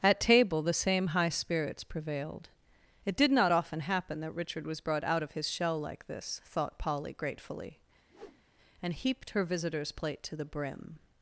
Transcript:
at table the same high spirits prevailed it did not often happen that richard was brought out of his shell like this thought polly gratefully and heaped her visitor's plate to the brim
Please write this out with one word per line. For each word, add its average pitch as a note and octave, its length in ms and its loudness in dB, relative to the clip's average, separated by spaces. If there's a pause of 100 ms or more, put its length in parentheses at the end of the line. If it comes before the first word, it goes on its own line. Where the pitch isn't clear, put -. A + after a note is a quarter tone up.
at G3 160 6
table G#3 440 6
the E3 100 2
same F#3+ 340 2
high E3+ 220 2
spirits D#3 540 -2
prevailed D3+ 680 -6 (540)
it F#3+ 140 -2
did C#4 160 6
not G#3 180 6
often E3 300 2
happen D#3 400 -2
that D#3+ 160 -6
richard D#3+ 320 -6
was D#3 120 -4
brought D3+ 240 -2
out D#3 200 2
of C#3+ 80 -8
his D#3 180 -4
shell E3 300 0
like D#3 260 -8
this - 400 -8
thought - 320 -2
polly C#3+ 360 -4
gratefully - 680 -8 (1000)
and F3 140 -4
heaped - 360 -4
her G3 160 0
visitor's D#3+ 480 -2
plate - 320 -6
to D#3 120 -8
the D3+ 80 -6
brim D3+ 540 -8 (220)